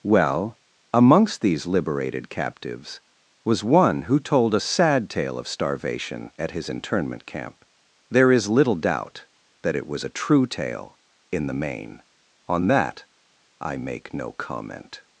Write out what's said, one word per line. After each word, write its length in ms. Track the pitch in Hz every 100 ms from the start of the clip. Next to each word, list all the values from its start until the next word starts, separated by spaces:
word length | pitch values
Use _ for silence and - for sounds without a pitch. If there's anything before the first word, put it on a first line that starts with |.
Well, 540 | 101 104 76 71 107 - _ _ _
amongst 500 | 120 123 170 214 -
these 260 | 104 76 85
liberated 640 | 92 76 71 65 64 -
captives 720 | - 64 - 65 60 - - _ _ _ _
was 180 | 113 107
one 400 | 104 160 147 73
who 160 | 78 143
told 360 | - 143 113
a 40 | 101
sad 500 | - - 165 139 101
tale 280 | - 67 62
of 100 | 62
starvation 840 | - 76 69 67 62 - 58 58 -
at 120 | 80
his 180 | 85 78
internment 580 | 62 - 107 67 58 -
camp. 360 | 76 60 - _ _ _ _ _
There 220 | 123 131
is 180 | 127 101
little 260 | 117 139
doubt 500 | 90 87 67 50 - - _ _ _
that 140 | 87
it 100 | 71
was 180 | - 73
a 60 | 67
true 380 | - - 147 127
tale, 500 | - 65 55 50 _ _ _ _
in 140 | 85 71
the 60 |
main. 480 | 65 76 58 52 53 _ _ _ _ -
On 200 | 87 92
that 380 | 131 69 - - _ _ _ _ _
I 180 | 78 67
make 360 | 64 60 -
no 180 | 71 58
comment. 680 | - - 62 53 - - - _ _